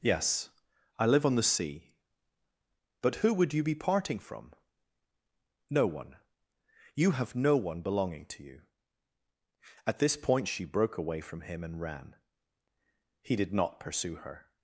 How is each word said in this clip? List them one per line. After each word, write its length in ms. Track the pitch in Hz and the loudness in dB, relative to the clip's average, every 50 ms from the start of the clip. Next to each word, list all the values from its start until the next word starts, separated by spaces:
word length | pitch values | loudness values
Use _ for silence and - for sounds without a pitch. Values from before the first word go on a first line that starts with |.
Yes, 480 | - 117 90 78 - - - - - - _ _ _ _ _ _ _ _ _ | 4 4 2 4 2 -2 -2 -2 -6 -10 _ _ _ _ _ _ _ _ _
I 80 | - 113 | 0 4
live 220 | 113 131 147 143 | 4 6 6 4
on 80 | 143 127 | 4 4
the 80 | 120 107 | 4 2
sea. 520 | - - - 90 76 71 76 - _ _ _ _ _ _ _ _ _ _ _ _ _ _ _ _ _ _ _ _ _ _ _ | 2 2 0 -2 -4 -6 -12 -16 _ _ _ _ _ _ _ _ _ _ _ _ _ _ _ _ _ _ _ _ _ _ _
But 140 | - 123 - | -2 -2 0
who 180 | - - 226 226 | 4 2 2 4
would 200 | 180 180 143 147 | 4 2 2 2
you 100 | 151 151 | -2 0
be 120 | 156 151 | 0 -2
parting 420 | 151 - - 190 202 190 - 131 | -2 0 0 0 0 0 -2 -6
from? 360 | 98 - - - 55 58 - - _ _ _ _ _ _ _ _ _ _ _ _ _ _ _ _ _ _ _ _ _ _ _ | -6 -6 -12 -12 -12 -12 -16 -20 _ _ _ _ _ _ _ _ _ _ _ _ _ _ _ _ _ _ _ _ _ _ _
No 160 | 143 147 127 | 2 4 4
one. 300 | 95 76 69 64 67 69 - _ _ _ _ _ _ _ _ _ _ _ _ - - _ | 4 0 -6 -12 -12 -18 -20 _ _ _ _ _ _ _ _ _ _ _ _ -20 -10 _
You 160 | 139 165 196 | 2 2 2
have 240 | 151 123 123 - - | 4 2 -2 -4 -2
no 220 | 123 131 147 147 | 0 2 4 4
one 240 | 135 101 85 80 85 | 4 2 -2 -6 -4
belonging 440 | 82 98 101 101 95 90 80 76 76 | -4 -2 0 0 0 -2 -4 -10 -14
to 160 | _ - - 71 | _ -18 -16 -16
you." 180 | 69 65 69 _ _ _ _ _ _ _ _ _ _ _ _ _ _ _ _ _ _ _ _ _ - - - _ | -18 -18 -20 _ _ _ _ _ _ _ _ _ _ _ _ _ _ _ _ _ _ _ _ _ -20 -20 -6 _
At 140 | - 110 - | -4 0 2
this 160 | 143 - - | 2 2 2
point 320 | - - - 127 135 110 | 0 2 2 2 2 2
she 160 | - - - 92 | -4 -6 -6 -8
broke 340 | 76 82 101 110 110 - | -2 2 0 0 2 0
away 220 | - 80 80 82 80 | -6 -4 -4 -4 -6
from 200 | 80 - - 82 | -6 -10 -12 -12
him 220 | 80 - 87 82 85 | -10 -10 -8 -8 -8
and 180 | 82 82 82 | -8 -8 -8
ran. 340 | 82 80 76 69 65 - - _ _ _ _ _ _ _ _ _ _ _ _ _ _ _ _ _ _ _ _ _ | -8 -8 -8 -10 -14 -18 -20 _ _ _ _ _ _ _ _ _ _ _ _ _ _ _ _ _ _ _ _ _
He 140 | _ - 127 | _ -2 0
did 180 | 101 98 87 98 | 0 0 0 0
not 260 | 98 87 - - - | 0 0 0 -2 -10
pursue 360 | - 82 - - - 87 82 | -12 -8 -6 -6 -6 -6 -8
her. 320 | - - 69 71 - - _ _ _ | -10 -12 -14 -14 -16 -20 _ _ _